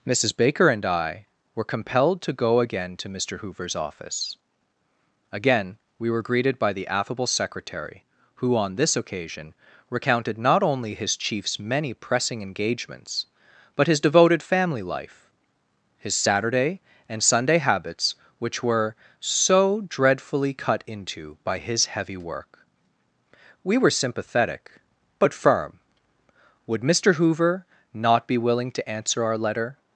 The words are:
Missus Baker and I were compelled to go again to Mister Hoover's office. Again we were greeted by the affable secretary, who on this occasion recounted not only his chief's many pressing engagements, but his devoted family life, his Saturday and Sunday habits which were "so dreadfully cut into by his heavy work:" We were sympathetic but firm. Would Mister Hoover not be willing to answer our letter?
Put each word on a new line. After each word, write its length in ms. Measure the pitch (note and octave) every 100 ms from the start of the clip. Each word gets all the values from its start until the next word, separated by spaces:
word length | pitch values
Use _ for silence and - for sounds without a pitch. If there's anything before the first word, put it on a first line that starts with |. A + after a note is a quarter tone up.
Missus 280 | - B2 -
Baker 360 | - A#2+ - F3
and 160 | A2
I 420 | G2 F2 D#2+ F#2 _ _ _
were 100 | -
compelled 600 | A2 A#2 G2+ B2+ D3 F#3
to 100 | -
go 260 | C3+ A#2 A#2+
again 380 | A#2+ F#2+ F2+ F2+
to 120 | F#2+
Mister 280 | F#2+ - F#2
Hoover's 380 | G2+ - F2+
office. 600 | F2 D2+ - - - - - _ _ _ _ _ _ _ _ _
Again 460 | G2+ B2+ B2 F#2 A2 _ _
we 100 | A#2
were 140 | A#2
greeted 340 | G#2+ B2 C3 A#2+
by 160 | G#2+
the 140 | G2 F2+
affable 400 | F#2+ G2+ B2+ B2
secretary, 760 | - G2 F#2 - E2+ D2+ - _ _ _ _
who 180 | B2
on 220 | A#2 G2 F#2+
this 200 | D#3+ -
occasion 560 | - F#2+ D#2+ - D#2 _ _ - _
recounted 480 | B2 C#3 A#2 A2+ G#2+
not 240 | B2 F3
only 320 | F#3+ C3 A2
his 200 | G#2+ G#2
chief's 440 | - - G#2+ - -
many 340 | G#2 C3+ D3+
pressing 480 | G#2 - B2 - A#2
engagements, 840 | F#2+ F#2+ G#2+ A#2+ - B1+ - - - _ _ - _
but 100 | -
his 140 | D3 D3+
devoted 420 | D#3 E3+ E3+ E3
family 400 | - F#3 F#3 B2+
life, 480 | F2+ D2 - - _ _ _ _ _ _ _ _
his 160 | G#2+
Saturday 640 | - A2 G2+ A2+ B2+ C#3 G3 _ _ _
and 140 | A2
Sunday 380 | - A#2+ C3 E3
habits 560 | C3+ G2 E2 E2+ - - _ _
which 240 | A#2 -
were 320 | A#2+ A2+ G#2+ - _ _
"so 600 | - - - F#3+ G3 G#3
dreadfully 720 | F#3+ - C3 C3 - C#3+ C#3
cut 320 | C3+ - A2 -
into 500 | A2 F#2 F2+ D#2 D#2
by 160 | - F#2
his 260 | - A2+
heavy 320 | - G#2+ G2 F#2+
work:" 480 | E2+ C#2 - - _ _ _ _ _ _ _ _ - _
We 140 | F#3 A#3+
were 140 | F#3+
sympathetic 800 | - B2+ G#2+ - A#2+ G#2 C2+ - - _ _ _ _
but 120 | C#3+
firm. 460 | - D3 G#2 D2 - _ _ _ _ _ _ _ _
Would 180 | - A2
Mister 300 | B2+ F3 G#3
Hoover 540 | D#3+ E3 D#3+ E3+ F#3 _ _ _
not 340 | A2 A#2 A#2 -
be 120 | B2
willing 320 | A#2+ A#2+ B2
to 180 | - -
answer 340 | A2 - -
our 140 | A2+ A2
letter? 400 | A2 A2 A#2 C#3 _